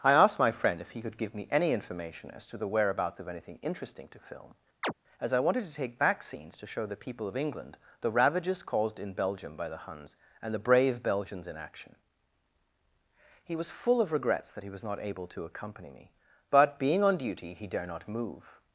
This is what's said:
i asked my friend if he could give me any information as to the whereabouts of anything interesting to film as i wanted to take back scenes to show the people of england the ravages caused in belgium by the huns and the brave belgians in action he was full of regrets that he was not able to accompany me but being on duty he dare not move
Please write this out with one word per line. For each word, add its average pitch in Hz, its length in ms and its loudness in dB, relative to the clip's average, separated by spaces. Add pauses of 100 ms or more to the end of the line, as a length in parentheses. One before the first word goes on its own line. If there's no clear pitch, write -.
i 135 100 8
asked 180 260 8
my 123 120 6
friend 90 300 0
if - 100 -12
he 117 100 -8
could 110 160 -8
give 107 180 -4
me 104 160 -8
any 156 200 2
information 87 600 -6
as - 160 -16
to 117 100 -14
the 101 100 -4
whereabouts 98 520 0
of 87 80 -10
anything 87 340 -12
interesting 139 480 -8
to - 100 -20
film - 360 -16 (680)
as 120 100 -2
i 127 80 4
wanted 190 260 2
to 156 80 -14
take 120 240 -6
back 180 240 2
scenes - 360 -12
to 104 100 -12
show 113 180 -4
the 101 120 -6
people 120 280 -8
of 98 120 -4
england 127 400 -4 (240)
the 117 100 0
ravages 160 500 4
caused 107 380 0
in 98 140 -6
belgium 95 420 -4
by 82 140 -4
the 80 140 -10
huns 76 340 -14 (240)
and 110 120 -4
the 107 60 -2
brave 123 420 6
belgians 98 460 -2
in 82 80 -8
action - 400 -14 (1500)
he 170 100 -4
was 165 140 -2
full 240 320 2
of 170 100 2
regrets 123 400 0
that 95 120 -10
he 101 60 -8
was 95 140 -8
not 104 180 -2
able 95 260 -4
to 87 180 -6
accompany 95 440 -12
me 65 220 -20 (400)
but 147 280 8
being 151 220 4
on 196 140 4
duty 95 420 -6
he 107 100 -8
dare 90 180 -4
not 87 220 -8
move 104 520 -8 (140)